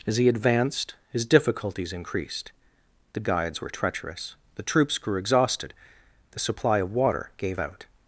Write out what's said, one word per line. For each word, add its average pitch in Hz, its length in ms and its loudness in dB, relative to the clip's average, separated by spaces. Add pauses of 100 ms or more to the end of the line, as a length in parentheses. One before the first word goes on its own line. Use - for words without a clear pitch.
As 110 100 0
he 123 100 6
advanced, 120 680 2 (140)
his 117 160 -2
difficulties 104 680 2
increased; - 580 -8 (640)
the - 60 -4
guides 85 420 -2
were - 80 -8
treacherous, - 640 -6 (200)
the - 80 -10
troops - 340 2
grew 101 200 -2
exhausted, 120 560 2 (580)
the - 80 -12
supply 110 400 0
of 95 120 -2
water 117 460 0
gave 92 240 -4
out. 76 260 -6 (220)